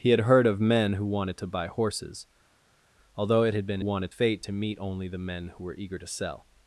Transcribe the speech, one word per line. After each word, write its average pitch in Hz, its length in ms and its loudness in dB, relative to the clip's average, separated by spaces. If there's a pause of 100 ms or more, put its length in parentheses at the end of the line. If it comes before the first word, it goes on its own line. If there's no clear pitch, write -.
He 123 80 4
had 113 120 6
heard 123 260 8
of 101 120 2
men 110 340 4
who 98 120 -2
wanted 101 320 -2
to - 80 -8
buy 90 220 -4
horses, - 580 -6 (880)
although 113 280 4
it 113 100 2
had 101 140 -2
been 101 120 -4
wanted 95 320 -2
fate 110 360 0
to 104 100 -8
meet 104 300 -4
only 95 260 -6
the 90 100 -8
men 87 380 -8
who 90 80 -12
were 87 120 -8
eager 95 220 -10
to - 80 -12
sell. - 400 -8 (200)